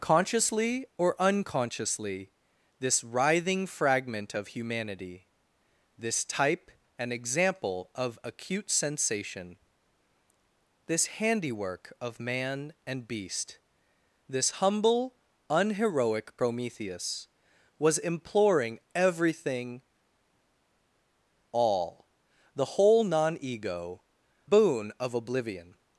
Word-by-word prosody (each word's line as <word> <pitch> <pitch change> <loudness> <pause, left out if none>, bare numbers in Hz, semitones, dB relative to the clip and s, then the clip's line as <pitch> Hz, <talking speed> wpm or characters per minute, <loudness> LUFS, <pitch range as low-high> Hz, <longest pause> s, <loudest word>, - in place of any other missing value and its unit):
Consciously 225 +8 +3
or 175 +1 +2
unconsciously, 115 - 0 0.5
this 130 -2 +3
writhing 170 +11 +2
fragment 130 - 0
of 100 -2 -5
humanity, 100 -7 -7 0.7
this 115 +1 0
type - - 0 0.3
and 120 0 -4
example 120 - 0
of 125 -3 -4
acute 190 - -6
sensation, 105 - 0 1.3
this 165 0 +4
handiwork 135 - -2
of 120 -1 -8
man 130 +5 -4
and 130 -2 -7
beast, 105 -7 -5 0.7
this 130 -1 +2
humble, 225 +6 +2 0.3
unheroic 180 - +1
Prometheus, 120 -6 -4 0.5
was 155 +2 +4
imploring 170 - +2 0.2
everything, 160 -9 0 1.7
all, 100 -8 0 0.4
the 135 -1 -3
whole 215 +3 +8
non 160 -4 +2
ego, 90 -9 -7 0.4
boon 155 - +5
of 125 -1 -4
oblivion. 115 -7 -5
130 Hz, 85 wpm, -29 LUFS, 115-180 Hz, 1.7 s, whole